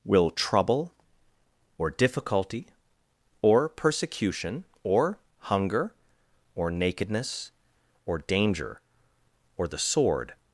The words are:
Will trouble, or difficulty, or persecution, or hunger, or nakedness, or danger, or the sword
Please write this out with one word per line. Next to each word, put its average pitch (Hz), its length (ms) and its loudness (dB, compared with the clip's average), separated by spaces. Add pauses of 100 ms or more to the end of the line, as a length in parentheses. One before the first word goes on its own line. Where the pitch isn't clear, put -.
Will 90 280 4
trouble, 113 640 0 (840)
or 80 140 -4
difficulty, 113 760 -2 (760)
or 117 280 6
persecution, 123 920 -2 (200)
or 131 360 2 (200)
hunger, 101 540 -2 (640)
or 85 160 -2
nakedness, 92 800 -4 (540)
or 85 140 -4
danger, 95 640 -2 (760)
or 87 100 -2
the 78 100 -8
sword 82 560 0 (200)